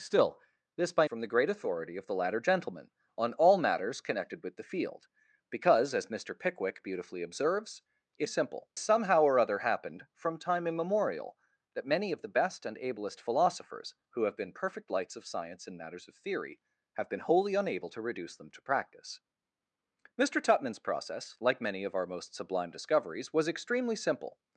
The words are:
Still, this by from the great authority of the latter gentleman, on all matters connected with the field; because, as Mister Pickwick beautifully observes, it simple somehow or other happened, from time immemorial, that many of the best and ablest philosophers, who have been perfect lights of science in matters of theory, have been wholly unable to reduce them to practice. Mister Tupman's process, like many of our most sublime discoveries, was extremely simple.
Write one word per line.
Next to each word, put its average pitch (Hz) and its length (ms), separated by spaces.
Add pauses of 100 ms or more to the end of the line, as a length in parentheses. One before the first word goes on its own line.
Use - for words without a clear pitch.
Still, 120 380 (380)
this 170 140
by 156 160
from 117 160
the 113 80
great 123 220
authority 87 460
of 95 120
the 101 80
latter 92 240
gentleman, 127 500 (260)
on 117 180
all 185 240
matters 104 440
connected 92 400
with 92 140
the - 140
field; - 380 (440)
because, 131 420
as 98 160
Mister 101 240
Pickwick 98 480
beautifully 92 400
observes, 160 640 (340)
it 147 120
simple - 540
somehow 190 440
or 135 160
other 104 200
happened, 92 540
from 165 240
time 175 300
immemorial, 165 680 (360)
that 120 120
many 175 260
of 139 100
the 110 60
best 151 380
and 110 140
ablest 107 420
philosophers, - 760 (140)
who 117 160
have 101 100
been 95 160
perfect - 400
lights 92 240
of 113 100
science 85 440
in 92 80
matters 85 320
of - 60
theory, 151 440 (360)
have 107 140
been 98 120
wholly 190 340
unable 127 340
to 117 120
reduce 101 340
them 80 160
to - 100
practice. - 600 (960)
Mister 277 240
Tupman's 143 380
process, - 600
like 127 220
many 98 240
of 95 100
our 92 120
most 90 280
sublime 90 360
discoveries, 110 600
was 156 160
extremely 233 480
simple. - 440 (180)